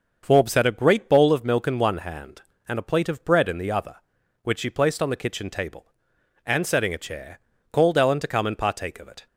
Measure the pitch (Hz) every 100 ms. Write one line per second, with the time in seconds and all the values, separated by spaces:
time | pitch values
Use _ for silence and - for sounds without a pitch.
0 | _ _ - 139 113 131 120 110 135 214
1 | - 143 151 147 120 120 143 123 113 87
2 | 87 78 69 - _ _ - 117 - 165
3 | 170 151 - 170 98 85 95 104 - -
4 | _ _ _ _ - 113 123 - 151 -
5 | 147 123 120 - 98 - 85 - _ _
6 | _ _ _ _ - 135 - 143 104 82
7 | - 73 67 90 _ _ _ - 165 151
8 | 131 143 - 117 107 107 104 - 90 -
9 | 67 53 _